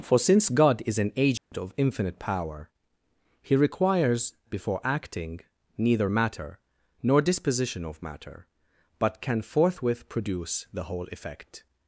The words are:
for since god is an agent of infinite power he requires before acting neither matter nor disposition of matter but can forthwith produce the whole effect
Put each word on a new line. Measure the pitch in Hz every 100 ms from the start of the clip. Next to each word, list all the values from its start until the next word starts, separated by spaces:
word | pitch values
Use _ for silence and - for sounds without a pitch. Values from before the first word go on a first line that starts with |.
for | - 123
since | - 202 -
god | 127 151 117
is | - 107
an | 104
agent | 131 139 120 _ 98
of | 92 -
infinite | 139 - 95 -
power | - 95 80 76 76 _ _ _ _ _ _ _
he | -
requires | 135 143 - 185 185 135 120 - _ _
before | 98 - 95
acting | 127 147 - - 82 82 - _ _ -
neither | 117 113 101
matter | 107 113 - 76 85 _ _ _ _
nor | 120 143
disposition | 147 - - 123 127 -
of | 82 78
matter | 80 76 - 78 - _ _ _ _ _
but | 110 -
can | - 117
forthwith | - 151 175 180 123 120 -
produce | - 98 90 82 - -
the | 92
whole | 87 92 87
effect | - 85 73 - - _ _